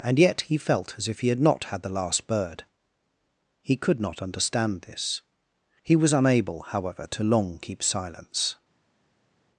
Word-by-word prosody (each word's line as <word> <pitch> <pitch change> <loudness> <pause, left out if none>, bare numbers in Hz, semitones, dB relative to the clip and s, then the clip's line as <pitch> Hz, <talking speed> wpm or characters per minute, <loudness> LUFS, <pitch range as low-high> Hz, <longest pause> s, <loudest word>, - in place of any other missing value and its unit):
And 125 +2 +1
yet 180 +3 +7
he 155 -1 -1
felt 150 0 -1
as 110 - -2
if 110 - -5
he 125 - 0
had 120 0 +2
not 155 +1 +4
had 100 -3 -8
the 100 - -7
last 95 -4 -1
bird. 95 -7 -3 1.0
He 135 - +1
could 150 -1 0
not 95 -3 -5
understand 95 +1 -1
this. - - -4 0.6
He 165 - +5
was 160 -1 +4
unable, 125 - +3
however, 95 -1 -6
to 110 - -4
long 105 -6 +1
keep - - -11
silence. 90 -3 -1
110 Hz, 165 wpm, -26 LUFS, 95-130 Hz, 1.0 s, yet